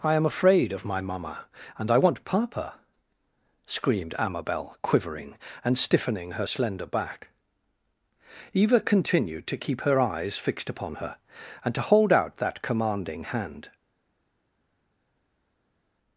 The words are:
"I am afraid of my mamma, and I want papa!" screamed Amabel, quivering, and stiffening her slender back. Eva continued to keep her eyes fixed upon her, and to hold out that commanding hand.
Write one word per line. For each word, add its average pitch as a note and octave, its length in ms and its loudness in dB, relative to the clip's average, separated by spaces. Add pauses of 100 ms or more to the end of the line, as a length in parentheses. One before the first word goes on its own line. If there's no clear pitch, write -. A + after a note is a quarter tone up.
"I D#3 120 4
am D#3 100 2
afraid D#3 480 4
of G2 120 -8
my F#2+ 140 -2
mamma, F2+ 460 -6 (320)
and A2 140 -2
I A#2+ 80 8
want D3+ 260 4
papa!" G#3 520 -2 (920)
screamed F#2 500 -2
Amabel, E2+ 640 -4
quivering, D2+ 560 -2 (260)
and B2 140 0
stiffening F#2 560 0
her G2+ 140 -2
slender G2 400 -4
back. - 440 -6 (1200)
Eva G#3+ 260 6
continued D3+ 680 2
to B2 100 -4
keep B2+ 260 -4
her C#3 180 4
eyes F#2+ 380 0
fixed - 300 -4
upon D#2+ 280 -6
her, - 220 -10 (460)
and A#2+ 100 0
to C3 80 -2
hold G#3+ 300 6
out F2+ 260 2
that - 240 -4
commanding G2+ 600 -2
hand. F#2+ 460 -6 (2500)